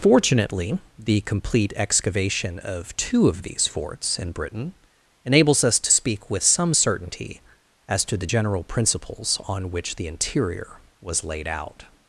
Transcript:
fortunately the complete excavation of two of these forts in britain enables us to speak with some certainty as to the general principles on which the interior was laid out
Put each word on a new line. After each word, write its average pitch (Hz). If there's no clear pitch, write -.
fortunately 127
the 107
complete 104
excavation 98
of 87
two 233
of 87
these -
forts -
in 87
britain 107
enables 147
us 120
to -
speak -
with 95
some 175
certainty -
as 95
to 104
the 92
general 104
principles -
on 95
which 87
the 85
interior 92
was 87
laid 78
out 78